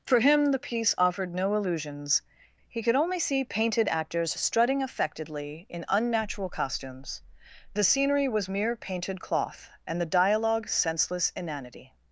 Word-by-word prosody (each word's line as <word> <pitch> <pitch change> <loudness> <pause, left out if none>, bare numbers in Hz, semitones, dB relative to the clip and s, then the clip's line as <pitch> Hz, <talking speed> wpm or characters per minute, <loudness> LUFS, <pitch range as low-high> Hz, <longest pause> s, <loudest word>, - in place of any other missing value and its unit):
For 250 -3 +4
him 290 +3 +5
the 270 - +2
piece 235 -5 0
offered 180 0 +1
no 185 +3 0
illusions; 150 -9 0 0.4
he 230 - -5
could 230 +2 +2
only 345 +6 +1
see 275 -4 +1
painted 225 -2 +1
actors 160 +1 -1
strutting 265 +4 +2
affectedly 155 - -5
in 170 -1 -8
unnatural 215 -2 0
costumes; 130 -4 -5 0.5
the 210 0 +1
scenery 280 +4 +4
was 215 -6 -1
mere 210 +5 -1
painted 185 -2 -5
cloth, - - -3 0.2
and 170 +1 -3
the 165 -2 -3
dialogue 220 +4 +3
senseless 175 +2 +1
inanity. 135 -5 -8
195 Hz, 145 wpm, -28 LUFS, 165-235 Hz, 0.5 s, him